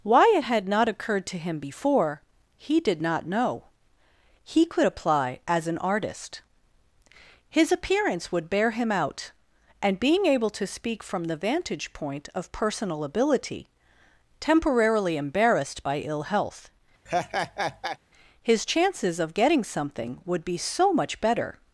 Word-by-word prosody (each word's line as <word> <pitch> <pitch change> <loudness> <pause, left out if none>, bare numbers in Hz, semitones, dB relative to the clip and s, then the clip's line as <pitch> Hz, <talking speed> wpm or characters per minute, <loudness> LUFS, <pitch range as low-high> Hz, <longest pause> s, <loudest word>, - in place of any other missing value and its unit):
Why 265 - +8
it 315 -6 +2
had 220 -6 0
not 220 +3 +4
occurred 210 -3 -2
to 180 - -6
him 165 -2 -5
before 150 - 0 0.4
he 315 +3 +1
did 170 - 0
not 165 -2 -1
know. 225 +8 -1 0.8
He 320 +1 +4
could 330 -3 +2
apply 140 - +1
as 170 -1 +1
an 165 0 -2
artist 195 +4 -3 1.1
his 320 +1 +4
appearance 365 - 0
would 170 -2 -2
bear 210 +5 +3
him 235 -1 -2
out, - - -2 0.5
and 200 -1 +2
being 330 - +3
able 265 -8 +4
to 200 -1 -5
speak 230 +2 -7
from 190 -4 -5
the 165 -1 -4
vantage 195 - -3
point 145 -1 -8
of 180 -2 -7
personal 205 -8 -3
ability 245 - -1 0.7
temporarily 225 - +3
embarrassed 145 +2 +1
by 140 +1 -2
ill 150 +1 -5
health, 205 +7 -3 1.7
his 225 -3 +3
chances 325 - +1
of 160 -1 -3
getting 260 +4 +4
something 140 -8 -6
would 175 -2 -3
be 180 0 -3
so 365 - +2
much 300 - -1
better. 225 +2 -1
205 Hz, 140 wpm, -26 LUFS, 165-255 Hz, 1.7 s, Why